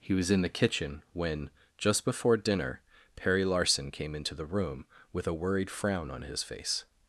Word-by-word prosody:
He 100 - -1
was 95 0 +2
in 100 -2 +6
the 90 - +1
kitchen 75 -1 0
when, 80 -5 -3 0.3
just 105 0 +3
before 120 -2 +4
dinner, 100 - 0 0.3
Perry 95 +1 +3
Larson 85 -7 +4
came 75 +1 -7
into 75 -1 -3
the 80 - -8
room 95 +3 -3 0.3
with 90 - -4
a - - 0
worried 95 +3 -1
frown 95 -7 -2
on - - -9
his - - -3
face. - - -2
90 Hz, 185 wpm, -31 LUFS, 75-100 Hz, 0.3 s, in